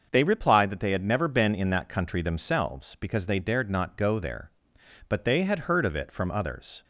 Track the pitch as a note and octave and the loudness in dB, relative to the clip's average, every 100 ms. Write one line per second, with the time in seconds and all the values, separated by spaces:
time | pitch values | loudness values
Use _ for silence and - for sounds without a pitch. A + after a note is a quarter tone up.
0 | _ B2+ D3 G#3+ - G#2+ G2+ G2 G2+ F#2+ | _ 2 4 2 6 6 6 0 0 0
1 | G2 B2+ E3 B2+ G#2+ G2 F#2+ F#2 - - | 0 0 2 2 2 2 0 0 -2 -4
2 | E2+ F2+ E2+ E2+ - E3 D#2 C2 - - | -2 -2 -2 -2 -2 -2 -2 -6 -16 -10
3 | - A2+ F#2 G2 F2+ B2 G#2+ F#2+ F2+ - | -4 -4 -2 -2 0 -2 -2 -2 -2 -2
4 | G#2 A2 D2+ A1+ - _ _ _ - - | -2 0 -4 -8 -14 _ _ _ -20 -20
5 | - G#2 - D3 F#3+ G3 - F3 A2+ D2 | -4 -2 0 0 0 -2 0 0 0 -2
6 | C2+ - F#2 G#2 E2 B1+ - - | -8 -6 -4 -2 -4 -8 -12 -14